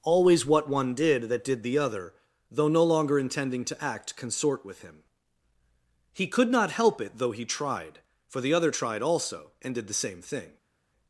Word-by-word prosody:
Always 175 +1 +6
what 155 0 +3
one 135 -3 0
did, 130 -6 +2
that 120 0 -2
did 135 -5 -2
the 125 +4 0
other, 140 -6 -3 0.4
though 150 0 +1
no 165 +2 +5
longer 155 -3 +3
intending 130 -2 -3
to - - -6
act - - -5
consort 130 +1 -2
with 100 - -15
him. 75 -3 -21 1.1
He 190 - -2
could 245 +4 +3
not 235 -5 +3
help 225 -2 +3
it - - -8
though 125 0 -1
he 120 +1 -9
tried, - - -4 0.3
for 130 - -6
the 135 +5 +1
other 165 -3 +3
tried 110 -5 -3
also, 165 -1 -2
and 130 -1 -7
did 120 -4 -6
the 105 - -11
same 95 -3 -2
thing. 90 - -9
140 Hz, 190 wpm, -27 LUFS, 120-160 Hz, 1.1 s, Always